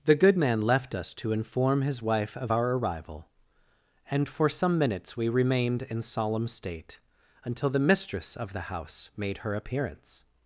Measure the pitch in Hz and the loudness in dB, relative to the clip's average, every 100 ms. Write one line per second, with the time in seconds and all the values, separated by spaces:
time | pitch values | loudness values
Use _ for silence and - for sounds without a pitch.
0 | - 147 190 185 139 110 107 131 131 92 | 4 6 6 6 2 2 4 2 2 -6
1 | - - 113 110 110 127 131 139 139 127 | -6 -6 -2 -2 -2 0 2 2 0 -2
2 | 110 110 104 - 123 113 123 127 107 82 | 0 0 0 -6 0 0 2 0 -2 -4
3 | 80 78 - _ _ _ _ _ _ _ | -10 -14 -16 _ _ _ _ _ _ _
4 | - 143 143 - 151 - 180 170 139 92 | -4 -2 -2 0 0 2 2 2 2 0
5 | - - 117 123 127 131 120 123 123 117 | -6 -2 2 4 4 2 0 -2 -4 -6
6 | 117 - 107 110 117 - 95 82 - - | -4 -2 -2 0 -2 -4 -6 -10 -12 -20
7 | _ _ _ _ 127 120 139 139 143 190 | _ _ _ _ -8 -2 0 2 4 4
8 | - 95 - - 107 98 85 90 - - | 2 -6 -6 -8 -6 -8 -6 -8 -6 -8
9 | - - 101 98 110 104 - 131 117 73 | -8 -6 -6 -4 -4 -4 -4 -4 -4 -6
10 | - - - _ | -14 -14 -16 _